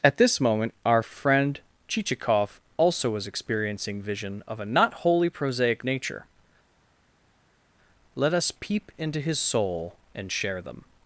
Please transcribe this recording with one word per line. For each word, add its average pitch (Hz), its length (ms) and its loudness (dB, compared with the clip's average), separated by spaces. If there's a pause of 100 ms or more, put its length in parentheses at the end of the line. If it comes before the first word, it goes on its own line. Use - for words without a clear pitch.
At 143 140 4
this - 240 4
moment 113 320 2 (120)
our 117 180 6
friend 139 580 0 (280)
Chichikov 113 640 0 (280)
also 165 320 2
was 101 180 -4
experiencing 104 760 -4
vision 101 460 -6
of 110 120 -8
a 101 60 -6
not 165 280 2
wholly 170 340 2
prosaic 123 560 0
nature. - 420 -4 (1900)
Let 151 200 2
us 175 160 0 (100)
peep - 380 -4
into 156 220 -4
his 151 180 -2
soul 90 560 -2 (200)
and 95 160 -10
share 95 300 -4
them. 62 220 -14 (240)